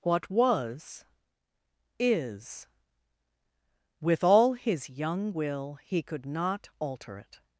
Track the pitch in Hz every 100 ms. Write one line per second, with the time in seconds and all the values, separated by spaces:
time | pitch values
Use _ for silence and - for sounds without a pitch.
0 | 175 170 - 196 254 175 117 135 - -
1 | _ _ _ _ _ _ _ _ _ _
2 | 247 202 123 101 113 - - _ _ _
3 | _ _ _ _ _ _ _ _ _ _
4 | 156 170 175 208 247 247 247 160 - 131
5 | 156 175 208 175 147 143 139 147 _ 180
6 | - 151 135 156 180 202 - _ 147 131
7 | - 101 - - _